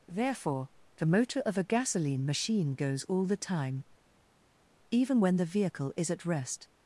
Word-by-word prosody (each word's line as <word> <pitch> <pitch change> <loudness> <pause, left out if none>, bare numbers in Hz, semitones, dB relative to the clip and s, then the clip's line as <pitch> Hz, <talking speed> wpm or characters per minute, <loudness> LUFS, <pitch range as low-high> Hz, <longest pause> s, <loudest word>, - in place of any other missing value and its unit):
Therefore, 175 - -2 0.3
the 165 - -2
motor 230 - +3
of 215 -5 -2
a 195 - +3
gasoline 175 - +1
machine 150 +2 +1
goes 135 0 -2
all 190 0 +1
the 205 +2 +1
time, 140 -8 -3 1.1
even 250 0 +4
when 185 -4 +5
the 180 0 +2
vehicle 165 -7 -1
is 170 0 -1
at 170 - -4
rest. 155 -7 -3
180 Hz, 155 wpm, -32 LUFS, 145-210 Hz, 1.1 s, when